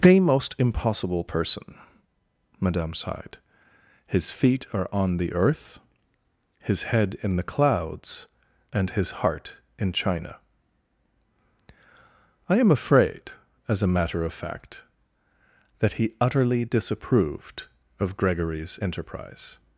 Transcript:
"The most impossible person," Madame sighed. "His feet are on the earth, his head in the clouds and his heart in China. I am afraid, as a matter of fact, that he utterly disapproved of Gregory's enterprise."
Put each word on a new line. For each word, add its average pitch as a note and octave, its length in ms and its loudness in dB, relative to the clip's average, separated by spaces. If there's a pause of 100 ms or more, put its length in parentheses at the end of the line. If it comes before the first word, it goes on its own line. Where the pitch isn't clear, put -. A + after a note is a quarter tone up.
"The F#3 180 10
most C#3+ 380 2
impossible G#2+ 640 0
person," - 540 -4 (800)
Madame E2+ 360 -2
sighed. - 420 -10 (720)
"His - 240 -2
feet C3 420 2
are F#2 180 -2
on F#2+ 260 0
the E2+ 140 -2
earth, G2+ 480 -2 (800)
his - 240 -2
head G#2+ 380 0
in G2 140 -2
the F2 80 -2
clouds F2+ 840 -4 (480)
and F#2+ 160 0
his - 220 -2 (100)
heart - 360 -4 (200)
in F#2+ 160 -2
China. F2 460 -4 (2000)
I F#3 80 4
am A#3 140 6
afraid, B2 600 2 (360)
as G2+ 160 0
a G2 40 2
matter F2 360 0
of E2 100 -4
fact, - 520 -14 (920)
that G#2+ 140 0
he A2+ 260 -2
utterly B2 460 2
disapproved G#2+ 1040 0 (320)
of F#2+ 160 -2
Gregory's E2 640 -2
enterprise." - 800 -8 (180)